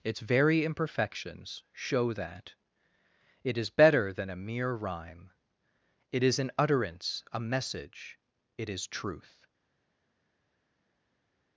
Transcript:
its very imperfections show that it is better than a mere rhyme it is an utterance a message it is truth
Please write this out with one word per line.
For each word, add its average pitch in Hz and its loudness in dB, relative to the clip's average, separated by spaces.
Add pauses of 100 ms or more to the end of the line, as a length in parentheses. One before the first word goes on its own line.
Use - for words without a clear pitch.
its - -4
very 147 4
imperfections - -6 (100)
show 120 0
that 87 -8 (920)
it 120 -2
is 113 -2
better 143 8
than 95 -4
a 92 -6
mere 120 -4
rhyme 87 -8 (800)
it 127 2
is 127 4
an 131 -2
utterance 123 0
a 113 -4
message 113 -6 (400)
it 110 -4
is 95 -6
truth - -8 (2000)